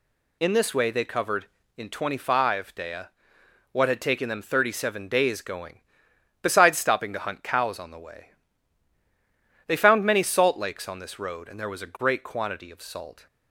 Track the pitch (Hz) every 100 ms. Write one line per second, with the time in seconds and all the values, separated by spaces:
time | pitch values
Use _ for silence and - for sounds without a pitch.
0 | _ _ _ _ 170 220 220 135 117 117
1 | 113 123 107 104 - _ _ - 107 -
2 | 147 135 - 131 127 98 95 - 85 85
3 | - _ _ _ _ _ _ 123 131 127
4 | 139 127 120 110 - 135 123 107 123 104
5 | 98 123 135 104 - 90 85 - _ _
6 | _ _ _ _ 175 - 175 165 - 110
7 | 110 95 - 95 - 127 117 95 85 82
8 | 82 - - _ _ _ _ _ _ _
9 | _ _ _ _ _ _ - 160 208 220
10 | 202 208 180 - 180 - 101 - - 92
11 | 92 - 95 85 85 101 107 92 90 -
12 | 127 131 - 117 107 90 85 82 - 87
13 | 78 - - _ _